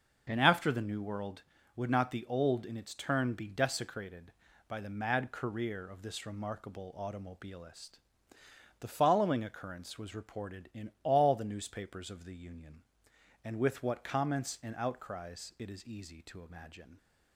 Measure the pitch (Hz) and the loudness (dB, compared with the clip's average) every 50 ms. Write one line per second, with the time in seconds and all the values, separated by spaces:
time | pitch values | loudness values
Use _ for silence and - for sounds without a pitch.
0 | _ _ _ _ _ - 110 117 131 160 175 175 - 160 127 120 110 104 104 104 | _ _ _ _ _ -2 4 10 10 10 10 10 4 2 2 2 0 0 0 -2
1 | 101 104 104 101 101 98 95 - - _ _ _ _ _ _ 117 123 120 127 123 | -2 -2 -4 -4 -4 -6 -6 -10 -18 _ _ _ _ _ _ -2 0 4 6 4
2 | 127 123 - 117 - - 123 127 143 139 127 117 107 - 113 110 107 - - - | 4 4 0 -6 -4 -2 2 4 6 4 4 4 0 -6 -8 -8 -8 -10 -12 -8
3 | - - 139 135 131 123 113 - 110 104 98 - 135 127 - - 120 - - 110 | -2 0 2 2 2 2 0 -2 -6 -6 2 2 2 4 4 -4 -6 -4 -6 -8
4 | 101 92 90 87 85 87 _ _ _ _ _ - _ _ 110 107 101 104 101 104 | -8 -8 -10 -14 -16 -18 _ _ _ _ _ -20 _ _ -6 -6 -6 -6 -4 -2
5 | 107 113 123 131 131 123 - - - 117 104 113 120 113 104 95 92 92 98 92 | 2 4 4 2 2 0 -4 -2 -2 -2 0 0 -2 -2 -2 -4 -8 -10 -12 -10
6 | 98 110 - - - 107 104 101 104 107 110 107 - 107 92 98 95 92 - 101 | -10 -8 -8 -8 -8 -8 -6 -4 -4 -4 -4 -6 -8 -12 -10 -10 -10 -10 -8 -6
7 | 101 101 101 101 98 92 92 - - 98 95 87 85 82 - - - - - _ | -6 -4 -4 -6 -8 -10 -12 -12 -12 -12 -10 -12 -14 -16 -16 -16 -16 -18 -18 _
8 | _ _ _ _ _ _ - - - - - - - - _ _ - 113 - - | _ _ _ _ _ _ -20 -20 -20 -20 -20 -20 -20 -20 _ _ -12 -10 2 6
9 | 151 147 175 208 214 180 143 120 110 101 - - - 95 90 90 90 - - - | 6 8 8 6 6 4 2 0 0 -4 -8 -10 -10 -10 -10 -10 -10 -12 -10 -10
10 | 107 95 101 107 104 - - 107 101 98 92 95 87 - - 113 107 104 _ _ | -10 -8 -8 -10 -10 -8 -8 -8 -8 -8 -8 -12 -14 -14 -12 -10 -10 -10 _ _
11 | _ - 135 143 147 143 135 110 110 104 104 101 - - - 107 98 - - 92 | _ 6 6 8 8 8 6 4 0 -2 -2 -4 -6 -6 -6 -8 -8 -8 -8 -10
12 | 90 - 101 87 85 92 92 85 87 87 85 82 80 78 76 80 _ _ _ _ | -10 -10 -12 -12 -10 -12 -12 -10 -10 -12 -12 -12 -12 -14 -16 -18 _ _ _ _
13 | _ _ _ _ _ _ _ _ _ 113 113 110 123 135 131 - - 123 120 - | _ _ _ _ _ _ _ _ _ -6 0 4 2 2 2 2 -2 -2 -2 -2
14 | _ - - 139 139 143 143 139 127 - - - - 113 113 113 117 127 123 - | _ 0 2 2 2 4 0 0 -2 -4 -8 -8 -8 -8 -4 0 0 -2 -2 -2
15 | - - 101 90 87 87 87 - - - _ - 113 98 101 90 - 120 113 101 | -8 -8 -8 -8 -8 -10 -10 -10 -12 -14 _ -10 -10 -10 -10 -12 -10 -12 -10 -10
16 | 95 80 82 80 - - - 92 85 80 87 82 80 80 78 - 78 65 85 92 | -10 -12 -14 -16 -16 -16 -14 -14 -14 -14 -14 -14 -14 -14 -16 -18 -18 -18 -20 -20
17 | _ _ _ _ _ _ _ | _ _ _ _ _ _ _